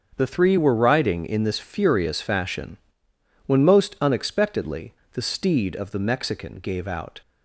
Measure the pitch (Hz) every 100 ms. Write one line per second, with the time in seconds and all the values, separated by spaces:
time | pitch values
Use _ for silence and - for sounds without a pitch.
0 | _ - 131 - 185 190 151 113 120 151
1 | 120 85 82 107 107 107 - - 196 110
2 | 82 76 - 98 87 - - 82 _ _
3 | _ _ _ _ - 135 151 202 190 -
4 | 143 120 - - 208 110 76 73 104 _
5 | _ - - - 190 151 95 82 101 101
6 | 101 131 - 104 67 71 - 92 92 85
7 | - - _ _